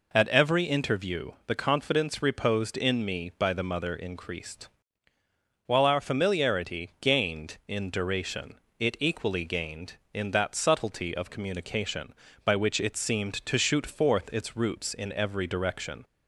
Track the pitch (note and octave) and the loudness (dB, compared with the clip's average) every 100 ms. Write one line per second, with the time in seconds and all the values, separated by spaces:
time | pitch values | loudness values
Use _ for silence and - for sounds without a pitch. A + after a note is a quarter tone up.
0 | _ A2 A2 B2+ D3 E3+ E3+ C#3+ C#3 G2+ | _ 4 6 6 6 2 2 -2 0 -2
1 | F#2 F2 C2+ - - A#2 - D3 - D#3 | 0 -4 -6 -12 -6 -2 2 0 2 0
2 | D#3 - C#3+ - A#2+ A2 A2 - C3 B2 | 0 0 0 2 2 2 0 0 0 2
3 | G#2 F2+ F2 _ G2 F2+ F#2 F2 F2 E2 | 0 -2 -6 _ 0 0 -2 -2 -4 -6
4 | F2+ F2+ - E2+ - - - _ _ _ | -8 -10 -10 -12 -12 -16 -18 _ _ _
5 | _ _ _ _ _ _ - B2 C#3 C#3+ | _ _ _ _ _ _ 2 4 6 4
6 | - C3+ F#3 F#3 C3+ F#2+ F2 E2+ E2+ _ | 0 2 2 4 2 0 -2 -8 -8 _
7 | C3+ C#3 F#2 D#2+ D#2 - - G2+ F#2+ F#2+ | 4 4 2 -4 -10 -16 -8 -6 -2 -2
8 | F2+ F#2+ F2+ - - - _ _ A#2 - | 0 -2 -2 -8 -10 -16 _ _ -2 0
9 | D3+ - A2 F#2 E2 F2+ D#2+ D#2 F2+ - | -2 0 -2 -2 -2 -4 -4 -10 -14 -16
10 | _ G#2 G2+ G#2 G#2 - - D#3 A2 - | _ -6 0 2 0 0 2 2 0 -4
11 | F2 - F2+ - G2 F2+ - A2 G2+ F2+ | -4 -4 -6 -6 -6 -6 -4 -4 -4 -6
12 | - - - - - G2+ G#2 - G#2+ - | -10 -18 -20 -4 0 2 2 0 -2 -2
13 | - A2 G2+ F#2+ - B2+ - D3 - - | -2 0 -2 -6 -2 0 2 0 -2 0
14 | D3+ G2+ - A2 - A2 A2+ - - - | 4 4 0 -6 -6 -2 -2 -2 -8 -6
15 | G2+ F#2+ G#2 G2+ F2+ F2+ F#2 - - B1+ | -6 -2 -2 -2 -2 0 0 -2 -10 -10
16 | - _ | -16 _